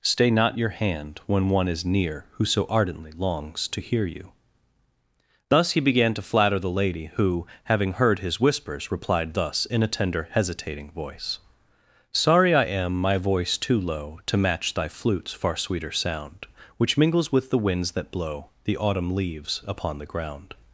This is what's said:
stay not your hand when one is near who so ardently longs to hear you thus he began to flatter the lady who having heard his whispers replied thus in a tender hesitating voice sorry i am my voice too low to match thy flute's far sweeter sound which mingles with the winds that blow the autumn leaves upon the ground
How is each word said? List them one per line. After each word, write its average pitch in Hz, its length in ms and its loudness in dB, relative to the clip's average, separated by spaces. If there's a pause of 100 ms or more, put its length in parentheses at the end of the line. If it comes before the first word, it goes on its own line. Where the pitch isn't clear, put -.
stay - 280 4
not 110 260 2
your 117 120 -2
hand 78 580 -4
when 98 220 2
one 95 180 2
is 85 180 -4
near 90 460 -2
who - 140 -2
so 101 200 0
ardently 85 460 -2
longs 80 560 -4
to - 140 -6
hear 110 240 -2
you 90 260 -12 (1200)
thus 170 220 4
he - 80 0
began 123 360 2
to 110 80 -6
flatter 104 340 2
the 92 140 -2
lady 87 440 -2
who 90 300 2 (200)
having 101 280 2
heard 107 260 2
his 90 200 -6
whispers 113 520 -2
replied 82 440 -2
thus 85 320 -2
in 117 160 0
a 107 120 0
tender 85 380 -2
hesitating 78 600 -4
voice - 480 -8 (720)
sorry 175 420 6
i 135 100 6
am 90 340 0
my 95 200 4
voice 92 400 0
too 120 200 2
low 78 500 -4
to 104 100 2
match 92 340 0
thy 80 160 -2
flute's - 460 -2
far 85 240 -2
sweeter 80 340 -4
sound 78 540 -6 (320)
which - 180 2
mingles 160 340 4
with 131 200 2
the 131 80 2
winds 90 340 0
that - 180 -6
blow 78 380 -6 (160)
the 104 140 0
autumn 92 360 0
leaves 85 520 -4
upon 85 320 -4
the 73 100 -10
ground 78 460 -8 (200)